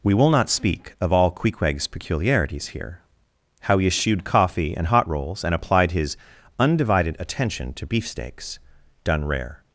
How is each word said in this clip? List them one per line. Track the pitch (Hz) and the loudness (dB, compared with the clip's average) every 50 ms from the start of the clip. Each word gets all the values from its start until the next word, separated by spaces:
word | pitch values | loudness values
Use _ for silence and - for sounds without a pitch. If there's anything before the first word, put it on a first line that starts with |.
| - | 2
We | 101 98 | 4 4
will | 104 135 156 | 6 6 6
not | 156 135 110 - | 4 4 2 0
speak | - - - 101 - - - - - _ | -2 0 0 -2 -2 -2 -8 -20 -6 _
of | 92 85 92 | 0 2 4
all | 90 90 87 | 4 4 2
Queequeg's | - - - 113 - - - 78 71 73 - | 0 0 -2 -2 -2 0 -2 -2 0 -2 -6
peculiarities | - - 80 - - 85 73 82 117 139 110 76 - 73 71 - - | -10 -10 -14 -6 -4 -4 -2 0 0 2 0 0 -2 -4 -10 -10 -10
here; | - - - - 90 - _ _ _ _ _ _ _ _ _ _ _ _ | -10 -10 -12 -12 -14 -16 _ _ _ _ _ _ _ _ _ _ _ _
how | - - 101 | 0 0 2
he | 95 95 | 4 4
eschewed | 92 - - - 110 107 92 - | 2 2 0 0 0 0 0 -2
coffee | - - 113 95 92 - 90 80 73 - | 2 4 4 4 4 0 -4 -4 -4 -2
and | 71 82 | -4 -2
hot | 82 117 120 - | 2 2 2 2
rolls, | - 78 73 69 73 95 - - | 0 -4 -6 -6 -6 -8 -6 -2
and | 85 85 | -2 -2
applied | 82 - - 98 92 90 87 | -2 0 2 4 4 4 4
his | 90 90 76 71 - - - - - - _ - _ - | 2 -2 -2 -4 -6 -12 -16 -20 -20 -20 _ -16 _ 2
undivided | 123 147 165 160 139 107 101 92 85 80 78 - | 2 2 4 2 2 2 2 2 2 0 -2 -6
attention | 90 - - - 131 107 - - - 64 65 | -8 -8 -4 -4 -4 -4 -4 -6 -8 -8 -8
to | - - | -10 -6
beefsteaks, | - 117 113 107 - - - 60 64 - - - - - - - - - - _ _ _ _ _ | -2 -2 -2 -2 -4 -10 -10 -10 -10 -12 -14 -14 -14 -16 -16 -18 -20 -20 -20 _ _ _ _ _
done | 85 80 76 76 | 0 0 0 0
rare. | 76 71 65 62 62 - - _ _ | -2 -2 -2 -4 -8 -14 -18 _ _